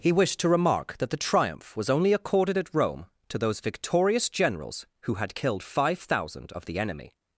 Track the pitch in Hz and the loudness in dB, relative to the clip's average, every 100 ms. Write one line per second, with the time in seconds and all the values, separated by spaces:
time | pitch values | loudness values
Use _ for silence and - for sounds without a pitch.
0 | 170 175 185 - 170 175 175 92 67 - | 2 2 2 0 2 4 4 2 -2 -6
1 | 127 151 - 190 113 76 - - 104 139 | -4 -2 0 2 0 -4 -10 -4 0 2
2 | 190 208 - 196 185 185 175 156 104 69 | 4 2 2 2 2 0 -2 0 0 -2
3 | 87 _ _ 113 113 107 113 - - 175 | -14 _ _ -2 0 0 -4 -6 0 2
4 | 190 233 - - 165 90 69 - - _ | 4 2 0 0 0 0 -6 -8 -8 _
5 | - 98 101 - 135 98 - - 143 180 | -4 -2 -4 -2 -2 -2 -2 0 0 -2
6 | - 127 78 - - 82 - 85 107 76 | -2 -4 -2 -10 -12 -12 -6 -4 -4 -6
7 | 60 _ _ | -12 _ _